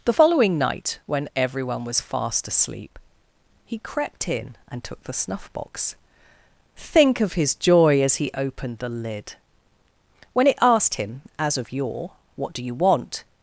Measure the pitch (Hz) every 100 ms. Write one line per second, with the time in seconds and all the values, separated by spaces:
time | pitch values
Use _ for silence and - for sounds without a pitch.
0 | - 226 320 339 208 160 127 - - -
1 | - 143 147 131 131 135 127 120 120 120
2 | - 127 113 - - 90 - 104 104 -
3 | _ _ _ _ _ _ _ 220 - -
4 | 294 _ - 120 110 117 _ 123 - -
5 | - 131 - 190 - - - - - -
6 | _ _ _ _ _ _ _ - - 330
7 | 277 247 202 180 143 - - 175 160 143
8 | 135 - 143 - 139 - 127 113 123 117
9 | 113 104 - - _ _ _ _ _ _
10 | _ _ - 247 277 - 247 226 - -
11 | 104 131 - - 151 143 113 131 131 117
12 | 160 _ _ - 139 - 123 123 185 147
13 | - - - _